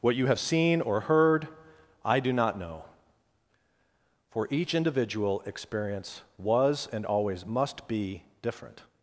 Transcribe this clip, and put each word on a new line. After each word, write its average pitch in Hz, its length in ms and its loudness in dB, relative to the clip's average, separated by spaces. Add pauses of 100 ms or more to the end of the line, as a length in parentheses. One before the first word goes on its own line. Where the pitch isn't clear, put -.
What 120 140 4
you 127 120 2
have 127 120 4
seen 165 440 2
or 104 200 0
heard 156 460 4 (580)
I 120 140 2
do 127 140 0
not 113 240 2
know 82 280 -10 (1500)
for 110 200 -2
each 160 240 -2
individual 110 680 0
experience 101 760 -8 (160)
was 123 560 2
and 107 120 -6
always 101 400 0
must 123 420 -4
be 98 360 -4 (180)
different. - 420 -8 (200)